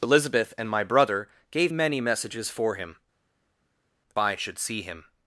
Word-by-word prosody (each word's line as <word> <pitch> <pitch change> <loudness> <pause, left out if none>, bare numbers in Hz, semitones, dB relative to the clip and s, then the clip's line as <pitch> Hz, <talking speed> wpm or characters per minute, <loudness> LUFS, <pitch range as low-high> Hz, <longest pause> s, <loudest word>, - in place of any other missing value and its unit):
Elizabeth 145 -5 +4
and 115 -1 -5
my 105 -1 +1
brother 105 -3 +3 0.2
gave 165 +2 +2
many 155 -4 +1
messages 115 -1 -1
for 110 -2 -1
him, 90 -4 -10 1.2
I - - +2
should - - -6
see 110 -3 -3
him." 85 -4 -12
115 Hz, 150 wpm, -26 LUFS, 105-140 Hz, 1.2 s, Elizabeth